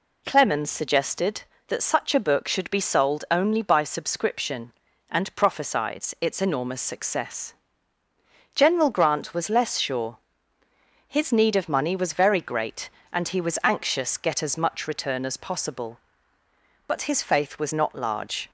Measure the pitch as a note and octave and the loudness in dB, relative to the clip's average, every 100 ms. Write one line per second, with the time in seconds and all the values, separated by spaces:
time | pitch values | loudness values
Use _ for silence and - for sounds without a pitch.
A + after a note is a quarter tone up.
0 | _ _ - C4+ A#3+ D3 D3 - D3+ C#3+ | _ _ 2 4 6 2 -2 -4 2 2
1 | C#3+ - F3+ G#3+ - _ _ A#3+ - D4+ | 2 -2 -2 -2 -16 _ _ -4 2 0
2 | - C#4 F3+ C#3+ - - F3 G3+ - D#3+ | 2 0 4 2 2 -4 -2 -2 2 2
3 | C#3 D3 - F3 G3+ A3 G#3 D#3 D3+ - | 2 0 0 2 2 0 4 2 2 -6
4 | - - A3 - - B2+ A#2+ _ _ _ | -6 -2 -2 -2 -6 -6 -8 _ _ _
5 | _ D#3+ G3 - G3+ - D3 B2+ G#2+ - | _ -4 -2 2 2 2 -4 -2 -2 -6
6 | - - E3 - G3 C#3 B2 B2+ - - | -10 -4 -4 0 0 0 -2 -6 -8 -6
7 | - C#3 A#2 - - _ _ _ _ _ | -4 -4 -6 -10 -14 _ _ _ _ _
8 | _ _ _ _ _ - D4+ F4 D4+ G3 | _ _ _ _ _ 4 6 6 2 4
9 | D#3 D3+ C#3+ E3+ E3 A3+ B3 - - B2+ | 4 4 -2 -6 0 0 2 -4 -2 -2
10 | A2+ A#2+ _ _ _ _ _ _ _ _ | -4 -8 _ _ _ _ _ _ _ _
11 | _ D4 D4+ A3 A3 G3 F3 C#3 D3+ F#3 | _ -4 2 4 4 2 2 0 0 -2
12 | F3+ - F#3+ G3 - A#2+ A2 - - _ | -2 4 4 4 0 -4 -4 -8 -16 _
13 | _ - F3 F#3 E3+ E3+ F#3+ G#3+ - - | _ -6 -2 -2 -2 0 0 0 -2 -4
14 | B2+ - E3 D3 D3+ - D#3+ - - D3+ | -4 -4 -4 -2 -4 -2 -2 -2 -6 -6
15 | C#3+ B2+ C3 - - F3+ - C3 A#2 A#2 | -4 -4 -4 -8 -8 -6 -6 -6 -10 -10
16 | _ _ _ _ _ _ _ _ - - | _ _ _ _ _ _ _ _ -6 -4
17 | - C#4+ - D3+ D3 - D3+ D#3 D#3 - | -2 -4 0 0 0 -6 -4 0 -2 -2
18 | A#2+ G#2+ G2+ - - | -4 -4 -6 -10 -8